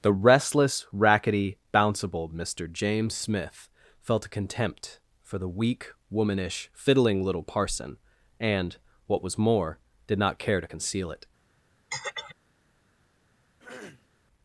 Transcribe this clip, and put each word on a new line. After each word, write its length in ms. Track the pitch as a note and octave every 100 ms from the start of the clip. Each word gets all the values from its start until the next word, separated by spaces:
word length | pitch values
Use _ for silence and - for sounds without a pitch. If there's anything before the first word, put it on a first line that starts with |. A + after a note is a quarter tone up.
The 120 | G#2
restless, 720 | G2 A2 C3+ - D3 C#3 - -
rackety, 640 | G2+ G#2+ G#2+ - G#2 G2 - _
bounceable 600 | G#2+ G#2 G2+ G2 E2+ E2
Mister 340 | E2 D#2+ - E2+
James 460 | E2 G#2 G#2+ A2
Smith 560 | - - G#2 - - - _ _ _
felt 240 | - A2
a 40 | -
contempt 720 | G#2 G2 - G#2+ - - - _ _
for 140 | - F#2+
the 100 | F#2
weak, 420 | F2+ A2+ B2 - - _
womanish, 600 | G#2 G#2 G2 F2+ - -
fiddling 500 | - - C3+ A#2 F#2+
little 200 | F#2+ F2
parson, 540 | - G#2+ G2 - B1 - _ _ _ _
and, 380 | A2 G2 F2 - _ _ -
what 180 | G#2
was 120 | F#2 -
more, 420 | G#2+ A2+ D#2+ D2+ _ _ -
did 100 | G2+
not 220 | G2 -
care 220 | - F#2+
to 80 | E2
conceal 440 | F2 - G2 F2
it. 160 | - - _ _ _ _ _ _ - - - - - _ _ _ _ _ _ _ _ _ _ _ _ B3 B3+ G3+ C#3+ _ _ _ _